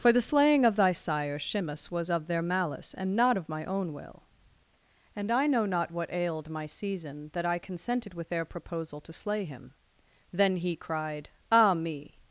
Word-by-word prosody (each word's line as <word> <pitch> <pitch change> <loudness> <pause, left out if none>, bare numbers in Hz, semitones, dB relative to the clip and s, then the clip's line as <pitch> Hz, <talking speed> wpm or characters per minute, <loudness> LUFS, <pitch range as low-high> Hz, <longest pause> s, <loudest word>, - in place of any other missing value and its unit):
For 240 - +8
the 245 - +4
slaying 290 +1 +6
of 225 -3 +4
thy 190 -3 +5
sire 150 -4 0
Shimas 150 -1 -2
was 170 0 -2
of 170 -3 0
their 170 0 -1
malice 175 -2 -2
and 190 +1 -2
not 245 0 +5
of 170 -5 -6
my 155 0 -5
own 190 -4 -3
will, 145 - -13 0.9
and 205 0 -4
I 250 +4 +3
know 245 -8 +3
not 175 -3 -1
what 170 -1 -4
ailed 170 -3 -3
my 155 -1 -5
season 150 -4 -5
that 175 -1 -2
I 175 0 +1
consented 200 +4 -4
with 170 -1 -7
their 170 -1 -1
proposal 165 -2 -7
to 165 +2 -13
slay 210 +3 -2
him" 140 -7 -13 0.6
Then 190 0 +3
he 175 -1 -2
cried, 155 -2 -5 0.2
"Ah 225 -4 +8
me!" 160 -3 -6
175 Hz, 190 wpm, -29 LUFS, 160-205 Hz, 0.9 s, For